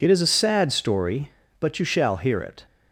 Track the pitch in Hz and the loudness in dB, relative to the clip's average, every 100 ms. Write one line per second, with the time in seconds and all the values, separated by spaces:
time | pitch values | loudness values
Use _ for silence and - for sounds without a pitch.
0 | 175 190 170 - 214 214 165 - - 98 | 4 2 2 0 2 2 0 0 0 0
1 | 87 117 143 _ _ _ 160 - 175 180 | 0 -4 -6 _ _ _ -4 -2 -2 0
2 | 127 95 120 104 50 - - _ _ | 0 0 -2 -2 -6 -14 -20 _ _